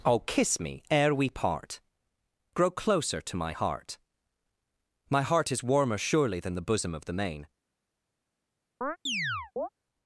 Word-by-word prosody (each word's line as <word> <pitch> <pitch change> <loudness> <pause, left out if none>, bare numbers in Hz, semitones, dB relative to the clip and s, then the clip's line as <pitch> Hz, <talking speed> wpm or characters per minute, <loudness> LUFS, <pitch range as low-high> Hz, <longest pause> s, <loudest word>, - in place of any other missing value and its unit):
Oh - - +6
kiss - - +3
me 70 -1 -8
ere 150 -1 +6
we 135 -2 +2
part; - - -3 0.8
Grow 175 +1 +4
closer 180 - +1
to 95 - -6
my 80 -2 -3
heart. - - -4 1.1
My 140 0 +3
heart 160 +1 +2
is 125 -2 0
warmer 130 -3 +3
surely 125 - +2
than 90 0 -6
the 90 +4 -4
bosom 95 -6 0
of 75 - -11
the - - -8
main. 85 -6 -4
120 Hz, 130 wpm, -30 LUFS, 90-145 Hz, 1.1 s, Oh